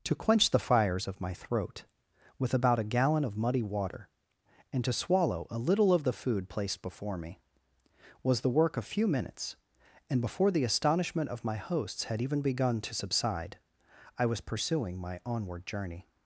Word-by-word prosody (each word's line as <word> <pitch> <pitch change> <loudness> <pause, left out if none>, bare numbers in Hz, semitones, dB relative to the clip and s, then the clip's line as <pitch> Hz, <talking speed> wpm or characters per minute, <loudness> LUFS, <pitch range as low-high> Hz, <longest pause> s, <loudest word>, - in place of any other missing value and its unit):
To - - +1
quench 220 -1 +5
the - - +4
fires 105 -6 +3
of 95 0 -7
my 90 0 -4
throat - - -4 0.5
with 130 -1 -1
about 125 -2 +4
a - - +1
gallon 135 +8 +3
of 110 -7 -4
muddy 120 +3 +1
water, 100 -3 -4 0.6
and 125 - 0
to 125 - +1
swallow 180 +6 +1
a 115 - -4
little 190 - +5
of 175 -4 +3
the 130 -3 +1
food 100 -7 -3
placed 100 +2 -3
before 95 +2 -6
me, 85 +1 -10 0.8
was 130 -2 +3
the 130 - +2
work 160 +5 +3
of - - -2
few 215 +2 0
minutes, 140 - -3 0.5
and 125 - +2
before 185 +11 +2
the 165 -8 +2
astonishment 155 - +2
of 115 -1 -8
my 110 -1 -1
hosts 150 - -3
had 110 -1 -4
even 145 +4 -1
begun 130 -4 +1
to - - -6
subside, - - -1 0.6
I 125 - +2
was 115 -2 -1
pursuing 110 - -2
my 90 -1 -8
onward 100 -7 -6
journey. 95 -4 -7
120 Hz, 180 wpm, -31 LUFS, 100-145 Hz, 0.8 s, quench